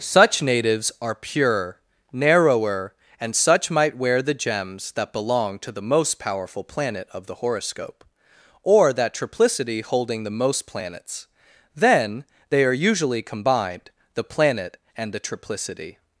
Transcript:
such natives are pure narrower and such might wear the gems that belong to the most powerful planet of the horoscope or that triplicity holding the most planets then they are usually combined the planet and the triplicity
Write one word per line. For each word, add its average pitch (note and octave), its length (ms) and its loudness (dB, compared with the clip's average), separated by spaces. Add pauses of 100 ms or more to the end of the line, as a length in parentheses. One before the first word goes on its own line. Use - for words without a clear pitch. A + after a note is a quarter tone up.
such - 400 6
natives A2+ 580 0
are A#2 140 -6
pure G#2+ 680 -2 (320)
narrower B2+ 840 2 (240)
and A2+ 160 -6
such - 340 2
might D#3 260 2
wear B2+ 280 0
the C#3+ 100 -2
gems F#2+ 600 -6
that A2 200 -6
belong G#2+ 460 -2
to - 120 -12
the G2+ 100 -10
most C#3+ 360 0
powerful G2 460 -6
planet A2+ 480 -6
of F#2 160 -12
the F2+ 80 -10
horoscope - 680 -6 (600)
or F#3 300 6
that A#2 200 0
triplicity A#2 680 0
holding A#2 420 -2
the G#2+ 80 -6
most B2 340 -2
planets - 600 -12 (480)
then D3 500 2 (240)
they C#3 160 4
are B2+ 80 2
usually D3 480 0
combined G#2 680 -2 (240)
the A2+ 80 -4
planet A#2 540 -2 (200)
and A2 160 -6
the G#2 60 -8
triplicity - 800 -10 (200)